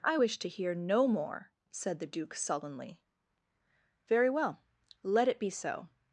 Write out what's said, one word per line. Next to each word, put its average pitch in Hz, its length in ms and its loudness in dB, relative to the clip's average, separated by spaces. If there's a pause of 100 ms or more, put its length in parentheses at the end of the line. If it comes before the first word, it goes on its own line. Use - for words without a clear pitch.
'I 320 140 2
wish 240 240 2
to - 80 -6
hear 180 260 -4
no 196 340 2
more,' 180 440 -2 (180)
said 170 300 -6
the 170 60 -6
Duke 156 280 -8
sullenly. 147 720 -6 (1040)
'Very 240 240 6
well; 269 300 -2 (420)
let 214 240 4
it - 140 0
be 202 100 -2
so. - 380 -8 (240)